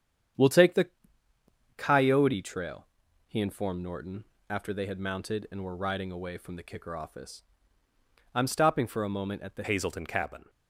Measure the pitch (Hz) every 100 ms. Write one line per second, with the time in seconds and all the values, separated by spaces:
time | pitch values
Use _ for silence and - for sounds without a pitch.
0 | _ _ _ - 135 175 180 196 - _
1 | _ _ _ _ _ _ _ - - 139
2 | 135 135 139 104 - - 85 64 _ _
3 | _ _ _ 113 101 - 101 90 90 87
4 | 87 98 - _ _ 101 - 98 98 95
5 | 95 95 - 107 - 98 92 90 95 98
6 | 95 87 90 87 - 87 - - - 82
7 | 76 - 67 - _ _ _ _ _ _
8 | _ _ _ 123 131 - 156 156 117 110
9 | 104 98 98 101 98 - 104 101 90 82
10 | 85 - 78 - - _